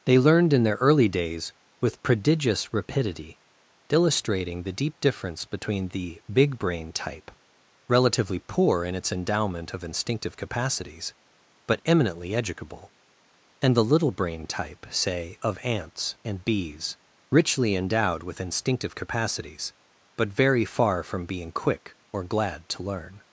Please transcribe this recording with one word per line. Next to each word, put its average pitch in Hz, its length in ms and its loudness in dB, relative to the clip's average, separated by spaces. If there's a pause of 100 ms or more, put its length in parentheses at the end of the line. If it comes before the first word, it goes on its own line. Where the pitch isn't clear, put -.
They 127 120 8
learned 156 360 6
in 123 100 6
their 107 140 2
early 135 300 6
days 85 460 -2 (260)
with - 220 -2
prodigious 127 720 2
rapidity, 92 680 -4 (500)
illustrating 95 720 0
the 92 80 -4
deep 139 280 -4
difference 95 460 -2
between 95 440 -4
the 90 300 -6 (120)
"big 131 260 4
brain" 85 340 -4
type, - 380 -8 (580)
relatively 117 520 2
poor 110 440 2
in 90 120 -2
its 92 160 -4
endowment 92 640 -2
of 90 80 -8
instinctive 87 520 -6
capacities, 85 800 -6 (540)
but - 180 0
eminently 98 480 2
"educable," - 600 -8 (680)
and 127 140 4
the 113 100 4
"little 143 280 2
brain" 82 340 -4
type, - 420 -10
say, 87 540 -4
of 107 220 -2
ants 101 580 -6
and 98 220 -8
bees, 85 520 -4 (320)
richly 127 460 2
endowed 92 480 0
with 87 160 -10
instinctive - 560 -4
capacities, - 800 -6 (420)
but 107 180 -2
very 131 320 4
far 98 380 0
from 90 220 -6
being 85 260 -8
quick - 460 -4 (160)
or 98 100 -4
glad 90 460 -4
to - 140 -10
learn. 95 380 -8 (120)